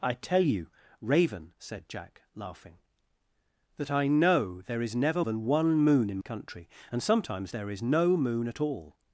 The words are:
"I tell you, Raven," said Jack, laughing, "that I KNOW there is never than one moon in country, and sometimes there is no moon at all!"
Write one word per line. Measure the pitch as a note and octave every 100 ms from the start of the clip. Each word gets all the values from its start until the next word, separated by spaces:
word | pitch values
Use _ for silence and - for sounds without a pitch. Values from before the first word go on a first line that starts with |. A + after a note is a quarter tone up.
"I | B2+
tell | - - F#3
you, | F3 G2 E2 _ _ _
Raven," | A2 D3+ E3 G2 D#2+ _
said | - D#2+ D#2+
Jack, | G2+ E2+ _ _
laughing, | - G2 F2 F2+ F2 _ _ _ _ _ _ _ _ _
"that | - C#3+
I | C#3+ C#3
KNOW | D3 E3+ E3+ G2 F2+
there | F#2+ A#2+
is | A#2
never | A#2 C#3+ E3+
than | C#3+ A2
one | A2 D3+ D#3+
moon | D#3 D3 C#3+ G#2
in | G2
country, | - G#2+ - F2 E2+ - -
and | A#2+
sometimes | - A3+ - F#2+ F#2+
there | A2+ G2+
is | G2+
no | A#2 D#3 F3 F3+
moon | B2+ A#2 A#2
at | A#2
all!" | D3+ A2+ D#2 _ _